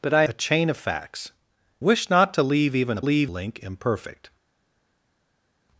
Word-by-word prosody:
But 145 +1 0
I 155 - +7
a 135 - -2
chain 155 +8 +1
of 140 - -6
facts, - - -7 0.5
wish 225 +3 +2
not 190 +1 +5
to 155 - +3
leave 145 0 +1
even 125 -3 -1
a - - -7
leave 145 -1 +1
link 90 +6 -9
imperfect. 95 0 -7
145 Hz, 155 wpm, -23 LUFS, 120-155 Hz, 0.5 s, I